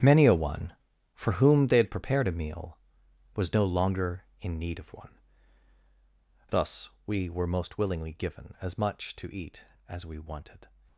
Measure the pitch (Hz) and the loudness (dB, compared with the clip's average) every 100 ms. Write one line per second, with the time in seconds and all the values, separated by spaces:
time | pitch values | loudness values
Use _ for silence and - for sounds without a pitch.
0 | 135 151 139 85 76 73 71 - _ _ | 8 8 8 6 0 -4 -10 -14 _ _
1 | _ _ - 85 135 147 135 123 107 - | _ _ -4 4 6 6 6 4 4 -2
2 | - 135 123 85 78 78 82 - _ _ | -2 0 0 -2 -6 -8 -12 -16 _ _
3 | _ _ _ - 90 107 98 90 95 95 | _ _ _ -4 0 2 2 2 2 0
4 | 90 87 _ _ 90 82 85 82 - - | -2 -6 _ _ -8 -4 -4 -6 -10 -18
5 | - _ _ _ _ _ _ _ _ _ | -20 _ _ _ _ _ _ _ _ _
6 | _ _ _ _ _ 95 76 - - _ | _ _ _ _ _ -2 0 -6 -10 _
7 | - 104 90 85 87 90 90 - 101 85 | -6 -4 -4 -2 -2 -2 -4 -4 -2 -2
8 | 80 78 87 - - - 92 87 104 - | -6 -6 -6 -6 -20 -10 -8 -2 -4 -4
9 | - - - 98 80 - - _ - 85 | -14 -12 -12 -10 -12 -16 -20 _ -14 -14
10 | 82 78 78 76 - - - _ _ | -10 -12 -10 -12 -14 -20 -20 _ _